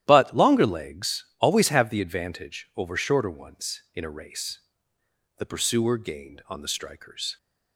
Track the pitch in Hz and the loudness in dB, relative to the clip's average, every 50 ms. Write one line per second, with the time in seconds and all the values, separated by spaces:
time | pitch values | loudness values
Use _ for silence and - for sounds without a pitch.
0 | _ - 143 139 123 - - 123 185 269 285 240 160 110 87 78 73 71 71 87 | _ 8 8 8 8 4 2 4 4 6 6 4 4 2 0 -6 -8 -12 -12 -8
1 | 110 - - - - _ _ _ - 135 185 226 196 - 151 139 117 110 117 104 | -6 -6 -6 -8 -12 _ _ _ 2 4 4 4 2 4 4 2 2 2 0 -2
2 | 95 82 87 90 85 90 82 - 78 71 - - - _ _ - 95 85 87 87 | -2 -2 -4 -6 -6 -6 -8 -10 -14 -14 -16 -18 -18 _ _ -8 -6 -6 -6 -6
3 | - - 143 139 113 95 80 71 69 71 71 _ - - - - _ _ _ - | -2 0 0 0 0 -2 -8 -10 -16 -20 -16 _ -10 -10 -10 -10 _ _ _ -8
4 | 82 78 76 76 80 - - - - - - _ _ _ _ _ _ _ _ _ | -8 -8 -10 -12 -16 -14 -12 -10 -10 -10 -12 _ _ _ _ _ _ _ _ _
5 | _ _ _ _ _ _ _ _ - _ 87 82 - - 120 117 117 117 120 113 | _ _ _ _ _ _ _ _ -10 _ -4 -4 -2 0 0 2 2 2 0 -2
6 | 107 - 78 71 69 69 71 71 - - 82 73 73 76 - - 78 73 76 _ | -4 -8 -10 -10 -14 -18 -20 -20 -14 -12 -12 -10 -6 -8 -8 -8 -8 -14 -16 _
7 | - - - - - - - _ _ _ _ _ _ _ _ | -20 -20 -12 -10 -10 -10 -10 _ _ _ _ _ _ _ _